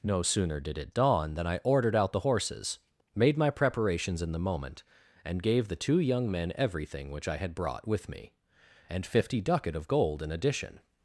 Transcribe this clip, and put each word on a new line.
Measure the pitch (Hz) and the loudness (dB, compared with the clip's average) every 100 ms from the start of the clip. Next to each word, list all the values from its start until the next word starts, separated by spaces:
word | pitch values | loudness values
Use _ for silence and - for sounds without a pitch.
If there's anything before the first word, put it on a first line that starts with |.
No | 101 95 | 0 0
sooner | 85 - 90 73 | 2 2 0 -2
did | 71 - | -6 -8
it | - | -4
dawn | - 135 95 78 | 2 4 4 0
than | 76 - | -2 -2
I | - | 0
ordered | 123 135 117 | 2 2 4
out | 107 98 | 4 2
the | 98 | 2
horses, | 139 113 - 55 - - _ _ _ 101 | 2 0 0 -6 -8 -10 _ _ _ 2
made | 127 147 | 4 4
my | 156 | 0
preparations | - 139 - 107 85 - 85 | 2 0 2 0 0 -2 -2
in | 85 | -2
the | 82 | -2
moment, | 92 82 67 - _ _ _ _ | -2 -2 -6 -12 _ _ _ _
and | 80 90 | -6 -2
gave | 107 120 107 | 2 2 0
the | - | -4
two | - 170 | 2 2
young | 139 123 127 | 4 2 0
men | 90 85 - | 0 -2 -2
everything | 131 82 76 69 71 | -2 -2 -6 -8 -8
which | 73 - | -6 -6
I | 76 | -4
had | 90 | -6
brought | 82 85 60 - | -4 -4 -4 -2
with | 107 - | -2 -4
me, | - - _ _ _ _ - _ | -14 -14 _ _ _ _ -20 _
and | 90 - | -6 2
fifty | 117 - 120 | 2 2 -2
ducat | 101 170 - 78 | 2 0 0 -6
of | 78 | 0
gold | 139 87 76 | 2 2 0
in | 76 | -4
addition. | 82 139 - - - _ _ | -2 0 -2 -8 -14 _ _